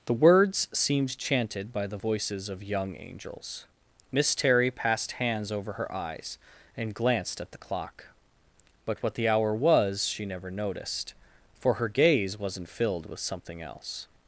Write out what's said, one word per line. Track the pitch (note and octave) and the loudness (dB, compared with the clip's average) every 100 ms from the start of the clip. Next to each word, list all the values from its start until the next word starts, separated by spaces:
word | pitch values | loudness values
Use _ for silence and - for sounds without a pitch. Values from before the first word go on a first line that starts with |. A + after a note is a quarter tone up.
The | - | 0
words | A#2+ D#3 F#3 G3 F#3+ - | 6 8 8 6 0 -4
seemed | - - C#3 C3 - | -2 0 2 0 -4
chanted | - C3 A2+ G2+ G#2 | 0 0 0 -4 -6
by | A2 G2+ | -4 -4
the | |
voices | G2+ A2 G#2+ - G2+ G2+ | -4 -2 -2 -2 -6 -6
of | F#2+ | -10
young | G2+ G2 F#2+ E2+ | -4 -2 -2 -6
angels. | F2+ F#2 - - - - - _ _ _ _ | -12 -12 -12 -12 -12 -14 -16 _ _ _ _
Miss | C3+ D3 | 0 0
Terry | - C#3 B2 B2 | 2 4 4 4
passed | B2+ A2+ A2+ - | 0 -2 0 -4
hands | - B2 A2 G#2 | -4 -2 0 -2
over | G#2 G2+ | -4 -4
her | G2+ G#2 | -6 -6
eyes | F#2+ E2 D#2+ - - - - - - | -4 -6 -8 -12 -16 -20 -20 -16 -8
and | A2+ | -6
glanced | G#2 A#2+ A#2 F2 - | 0 2 2 -2 -8
at | E2+ | -10
the | - | -12
clock. | - F#2 E2 - - _ _ _ _ _ _ _ | -6 -6 -6 -12 -20 _ _ _ _ _ _ _
But | - G#2+ | -6 -2
what | A2+ | -2
the | - A2 | 0 2
hour | A2 A2 | 4 4
was | G#2+ D3 D3 G2+ G2 - | 2 4 6 4 -2 -4
she | - | -4
never | G2+ F#2 F#2 | -6 -6 -8
noticed, | F#2+ G#2 F2+ - - - - - _ _ _ | -4 -4 -4 -8 -8 -10 -16 -20 _ _ _
for | C3+ | 0
her | A2+ A2+ | 2 0
gaze | A2+ D#3+ C3+ G2 G#2 | 4 6 6 0 -4
wasn't | G2+ F#2 E2+ | -6 -6 -12
filled | - A#2 F2+ D#2+ | 0 0 0 -6
with | F2+ | -8
something | - F2+ - E2+ | -8 -8 -10 -10
else. | D#2 - - - - _ | -10 -12 -12 -12 -14 _